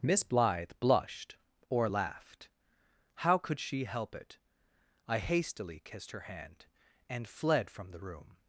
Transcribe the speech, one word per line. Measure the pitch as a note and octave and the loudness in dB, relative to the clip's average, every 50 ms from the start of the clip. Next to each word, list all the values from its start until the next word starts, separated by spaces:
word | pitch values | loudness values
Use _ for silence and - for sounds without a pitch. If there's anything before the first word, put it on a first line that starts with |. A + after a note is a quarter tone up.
| - | 4
Miss | C3+ F#3 G3+ - | 4 2 2 2
Blythe | - A#2+ A#2+ A#2+ G#2+ F2+ E2+ F2 - - _ | 4 4 6 6 6 4 0 -4 -8 -6 _
blushed | - B2+ C3 G2 - - - - - - - _ _ _ _ _ _ _ | 6 6 6 6 6 0 -12 -12 -12 -16 -18 _ _ _ _ _ _ _
or | B2+ A#2+ A#2 | 2 2 2
laughed. | G#2+ G2 G2+ F#2+ - - - - - - _ - _ _ _ _ _ _ _ _ _ _ _ _ _ _ | 2 2 0 0 -2 -4 -10 -18 -20 -20 _ -20 _ _ _ _ _ _ _ _ _ _ _ _ _ _
How | - - E3+ F#3 F3+ | 0 4 4 4 4
could | - - D3+ - | 2 -4 -4 -4
she | - - - C3+ C3 | -4 -4 -4 -4 -4
help | F#2+ F#2+ A#2 A2 - - | -4 -4 -6 -6 -6 -8
it? | - - _ - _ _ _ _ _ _ _ _ _ _ _ _ _ _ | -14 -14 _ -20 _ _ _ _ _ _ _ _ _ _ _ _ _ _
I | - A2+ A2 | -2 -2 -2
hastily | - - E3+ E3+ E3 - - - G2+ E2+ D#2+ D#2 | 2 2 2 2 2 0 -6 -8 -8 -8 -8 -10
kissed | _ - - G2+ - - | _ -14 -14 -14 -12 -10
her | - G#2 | -10 -10
hand, | - - F#2+ E2 D2 D#2+ E2 _ - _ _ _ _ _ _ _ _ - | -10 -10 -12 -12 -12 -14 -18 _ -20 _ _ _ _ _ _ _ _ -8
and | B2+ B2 A#2 - | -8 -8 -8 -8
fled | - - - D#3 D#3 C3 G2+ - | -8 -2 2 2 2 2 0 -2
from | - - F#2+ F#2 | -10 -14 -12 -12
the | F2+ E2 | -12 -10
room. | F#2+ F#2 E2+ D2+ - - - _ _ | -10 -10 -10 -12 -14 -18 -20 _ _